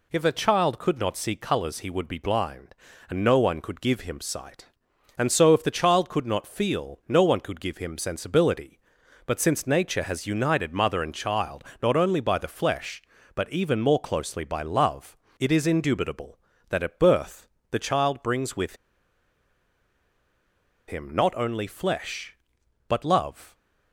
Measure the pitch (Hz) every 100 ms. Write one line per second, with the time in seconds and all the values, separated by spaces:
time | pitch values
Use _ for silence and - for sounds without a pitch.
0 | _ 165 156 - - 202 170 117 - 143
1 | 95 - - 104 - 131 82 - 95 90
2 | 82 85 101 110 82 65 65 - - -
3 | - 92 107 131 107 80 - 90 123 123
4 | 92 71 - - 67 - - _ _ _
5 | _ - 123 - 160 160 - - 175 180
6 | - 151 120 104 - - 202 104 69 71
7 | - 143 185 107 - 90 92 - 87 80
8 | - 85 95 135 127 85 73 _ _ _
9 | _ - - 120 165 147 127 156 185 -
10 | 87 87 101 104 135 156 82 90 107 92
11 | 78 - 107 107 87 71 - - 117 139
12 | 180 180 107 90 - - 165 76 - -
13 | _ _ - - - 165 180 113 123 147
14 | - 85 76 - 76 80 78 110 135 69
15 | - _ _ _ 131 156 151 165 139 113
16 | 87 76 69 - _ _ _ 90 87 _
17 | 180 107 71 - _ _ _ 117 - 139
18 | 139 135 117 123 131 - 90 - _ _
19 | _ _ _ _ _ _ _ _ _ _
20 | _ _ _ _ _ _ _ _ - 85
21 | 71 80 175 120 120 113 104 - 190 -
22 | - - - _ _ _ _ _ _ 117
23 | 147 180 73 - - _ _ _ _